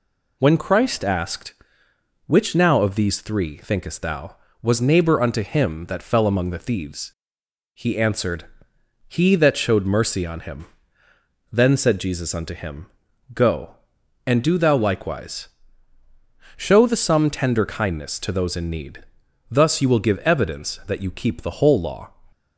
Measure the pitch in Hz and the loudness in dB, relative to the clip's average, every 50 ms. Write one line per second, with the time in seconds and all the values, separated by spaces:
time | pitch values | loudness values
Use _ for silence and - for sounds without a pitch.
0 | _ _ _ _ _ _ _ _ 196 147 165 160 - - 190 214 262 254 - - | _ _ _ _ _ _ _ _ 4 4 4 4 2 2 2 2 2 0 -2 -4
1 | - 98 92 85 85 - - - - - _ _ _ _ _ _ _ _ _ _ | -2 -2 -2 -2 -2 -4 -8 -10 -12 -20 _ _ _ _ _ _ _ _ _ _
2 | _ _ _ _ _ - 135 202 220 - - 165 180 175 147 110 101 98 95 110 | _ _ _ _ _ 2 2 2 2 2 0 2 2 4 4 4 2 2 0 0
3 | 107 101 - - - - 110 104 90 78 71 - - - 107 92 - - - - | 0 0 0 -4 -6 -4 -2 -2 -2 -4 -6 -14 -6 -4 -4 -4 -4 -8 -10 -6
4 | - 82 78 69 76 87 - _ _ _ _ _ - 113 120 113 120 131 156 175 | -6 -6 -6 -8 -10 -14 -18 _ _ _ _ _ 0 0 0 2 2 4 4 4
5 | 170 160 160 - 123 120 113 117 98 - - 151 135 85 78 78 87 - 95 - | 4 4 2 2 2 0 0 -4 -6 -2 0 0 0 0 -2 -8 -8 -10 -10 -10
6 | - - - 113 110 104 98 92 90 90 87 85 - - 120 98 76 71 76 - | -4 0 2 2 4 2 2 0 -2 -2 -6 -6 -6 -4 -4 -4 -6 -10 -12 -14
7 | - - _ _ _ _ _ _ _ _ _ _ _ _ _ - - 120 90 104 | -14 -14 _ _ _ _ _ _ _ _ _ _ _ _ _ -6 -6 -4 -2 0
8 | 113 110 101 - - 92 85 82 - - - - - _ _ _ _ _ _ _ | 0 0 0 -2 -4 -4 -6 -8 -10 -18 -20 -20 -20 _ _ _ _ _ _ _
9 | _ - - - 175 185 196 170 156 143 - - - - 113 107 95 95 98 107 | _ -8 -2 2 4 4 6 6 4 4 4 2 0 2 0 2 2 2 0 2
10 | 113 - - 98 87 82 82 80 - - 73 69 - - _ _ _ _ _ _ | 2 0 0 -2 -4 -6 -8 -10 -10 -12 -12 -12 -16 -18 _ _ _ _ _ _
11 | _ _ _ _ _ _ _ _ _ _ - 113 123 135 139 131 - 127 104 95 | _ _ _ _ _ _ _ _ _ _ 0 2 4 4 4 4 4 2 2 2
12 | - 95 90 85 87 - - 85 82 80 87 - - 80 71 73 - _ _ _ | -2 -4 -4 -4 -6 -6 -6 -6 -8 -8 -10 -10 -10 -12 -12 -12 -16 _ _ _
13 | _ _ _ _ _ _ 117 - 123 113 85 69 - - - _ _ _ _ _ | _ _ _ _ _ _ 0 2 2 2 2 0 -8 -14 -20 _ _ _ _ _
14 | _ _ _ _ _ 127 123 120 120 156 175 180 165 156 147 127 107 101 95 - | _ _ _ _ _ 0 0 2 2 0 0 2 2 2 2 2 2 0 -2 -2
15 | - - 76 - - - - - - - _ _ - _ _ _ _ _ _ _ | -6 -10 -10 -10 -10 -12 -12 -14 -14 -16 _ _ -20 _ _ _ _ _ _ _
16 | _ _ - _ _ _ _ _ - - - - - - 190 214 240 233 233 - | _ _ -20 _ _ _ _ _ -20 -20 -18 -14 0 4 6 6 6 4 2 0
17 | - - 165 151 156 147 - - 139 127 120 110 101 - - - 110 98 85 76 | 2 2 2 4 2 2 0 0 0 0 2 0 0 -2 -2 -4 -2 -2 -2 -4
18 | 73 - - - - - 90 95 90 87 - 87 85 82 82 80 71 65 - - | -6 -8 -8 -6 -6 -4 -2 -2 -2 -2 -2 -4 -4 -4 -6 -6 -8 -10 -16 -18
19 | - - _ _ _ _ _ _ _ _ 113 135 156 156 - - 139 127 123 110 | -20 -20 _ _ _ _ _ _ _ _ 2 2 2 2 2 0 2 2 2 2
20 | 95 113 98 - - 156 175 147 107 82 73 71 73 - - - - - 98 - | 4 2 0 2 2 0 2 2 0 -2 -4 -8 -8 -10 -10 -10 -6 -8 -6 -4
21 | 98 90 - - - 120 104 - - 85 - - 139 147 143 101 82 73 65 52 | -4 -8 -8 -2 -4 -4 -4 -2 -8 -8 -4 2 4 4 4 4 0 -6 -8 -10
22 | - - _ _ - - _ _ _ _ _ | -14 -20 _ _ -20 -20 _ _ _ _ _